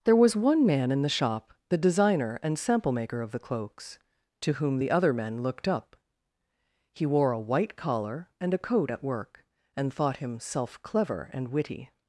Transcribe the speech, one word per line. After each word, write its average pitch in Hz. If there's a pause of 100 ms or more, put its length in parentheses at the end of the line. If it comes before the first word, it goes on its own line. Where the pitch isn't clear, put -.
There 226
was 233
one 277
man 135
in 139
the 143
shop, 113 (160)
the 175
designer 170
and 156
sample 226
maker 120
of 110
the 120
cloaks, - (420)
to 151
whom 139
the 131
other 170
men 113
looked 127
up. 160 (1000)
He 160
wore 143
a 113
white 127
collar 120 (100)
and 180
a 185
coat 170
at 117
work 123 (300)
and 139
thought 139
him 120
self -
clever 123
and 131
witty. 127 (180)